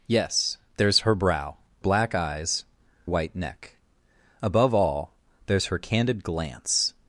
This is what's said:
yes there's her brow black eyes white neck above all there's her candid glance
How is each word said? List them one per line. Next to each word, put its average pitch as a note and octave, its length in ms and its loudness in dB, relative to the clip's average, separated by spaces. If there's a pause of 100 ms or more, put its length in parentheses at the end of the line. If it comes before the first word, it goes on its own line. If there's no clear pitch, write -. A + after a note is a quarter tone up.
yes - 500 0 (200)
there's G2+ 220 4
her A2 160 2
brow E2 420 -2 (200)
black G#2 360 0
eyes D#2+ 500 -4 (400)
white E2 300 -2
neck - 420 -10 (640)
above A2+ 320 4
all D#2 400 0 (320)
there's G2 200 2
her F2+ 120 -2
candid A#2 440 0
glance - 720 -4 (140)